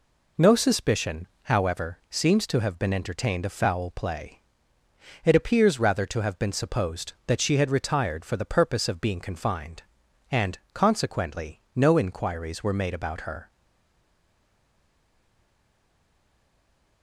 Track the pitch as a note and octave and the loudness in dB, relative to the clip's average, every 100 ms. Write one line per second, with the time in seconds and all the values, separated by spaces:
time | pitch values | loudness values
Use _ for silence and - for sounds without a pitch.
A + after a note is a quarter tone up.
0 | _ _ _ - F3 A3+ C4+ A3+ - G#2+ | _ _ _ 6 6 8 4 2 0 0
1 | - E2 F2+ _ - A2 F#2+ F2+ E2+ - | -2 -6 -12 _ 0 2 2 -2 -6 -8
2 | _ - D#3 G#3+ - C3 G#2+ F2+ G2+ G2 | _ 0 2 2 2 0 0 -2 -2 -2
3 | F2 F2 A#2+ F2+ F#2+ - A2 F2 F2+ - | -4 -4 -2 -2 -4 -2 0 0 -6 -6
4 | F#2+ D2+ - - _ _ _ _ _ _ | -6 -6 -10 -18 _ _ _ _ _ _
5 | - - - D#3+ - A#3 G#3+ C3 A2 G2 | -20 0 4 4 4 4 4 4 2 2
6 | F#2+ A#2 G#2 F2+ G#2 - - - F2 E2 | -2 -2 -2 -2 -4 -4 -4 -2 -2 -4
7 | - _ - A#2+ - C#3 C#3+ C3+ - D3 | -12 _ -2 0 2 2 2 0 0 -2
8 | G#2+ D#2+ - G#2+ G#2 - E3+ A#2+ - F2+ | -2 -4 -6 -6 0 2 2 0 -4 -2
9 | A2+ F2 - F2 A#2 F2 D2+ E2 _ _ | -2 -2 -8 -4 -4 -4 -10 -16 _ _
10 | _ _ _ B2+ G2 - _ - G3+ A3 | _ _ _ -2 -2 -4 _ 0 2 2
11 | - - E2 F2 D#2 - _ B2+ C#3 E3 | -4 -4 -6 -6 -12 -14 _ 2 4 4
12 | F#2+ - G#2 E2+ E2 E2 G#2 G2 F#2 E2 | 0 -4 -6 -6 -8 -6 -4 -2 -4 -4
13 | E2 D#2+ - D2+ - _ _ _ _ _ | -8 -8 -10 -10 -14 _ _ _ _ _
14 | _ _ _ _ _ _ _ _ _ _ | _ _ _ _ _ _ _ _ _ _
15 | _ _ _ _ _ _ _ _ _ _ | _ _ _ _ _ _ _ _ _ _
16 | _ _ _ _ _ _ _ _ _ _ | _ _ _ _ _ _ _ _ _ _